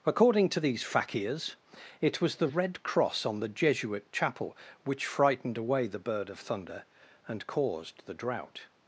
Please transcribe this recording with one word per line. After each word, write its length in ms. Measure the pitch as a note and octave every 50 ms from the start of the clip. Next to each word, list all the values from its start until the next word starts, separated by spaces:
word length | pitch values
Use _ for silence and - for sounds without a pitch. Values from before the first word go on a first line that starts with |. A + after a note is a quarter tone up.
| _
According 460 | D#3 C#3 - A3+ B3 G#3+ G#3+ G3 F3
to 100 | - D#3+
these 240 | D3+ C#3+ A#2 - -
fakirs, 720 | - - C3+ - - - A2+ G2 G#2+ C#3 D#3+ - - - _ _ _ - - - - - -
it 200 | - D3+ - -
was 180 | F3+ D#3+ -
the 100 | - E3+
red 380 | C#3 C3+ F3 F#3 F#3 F3+ - _
cross 420 | - - F3+ C3 - - - -
on 160 | A#2+ G#2+ G#2+
the 80 | A2 A2
Jesuit 640 | G#2 - E3+ D3+ C#3+ - - A2 G#2 G#2 - _ -
chapel 420 | - C3 B2 - - G#2+ D2+ - - - - - _ _
which 200 | - - G#3 -
frightened 520 | - - - C#3+ C#3+ C3 - - B2+ A2
away 320 | A#2 A2+ A#2 C3+ C3+ B2 G#2
the 100 | F#2+ G2+
bird 300 | F2+ A#2+ A2 G#2 G2 F#2
of 100 | F#2+ -
thunder 460 | - - A#2+ G2+ F2+ - E2+ E2+ - _ _ _ - - - _ _
and 180 | - A#2 G2+ -
caused 580 | - - D3+ C#3 A#2 F2 D#2+ D#2+ - - - _
the 80 | - F2
drought. 540 | - A#2 B2 B2 G#2 C#2+ - _ - - - _ _ _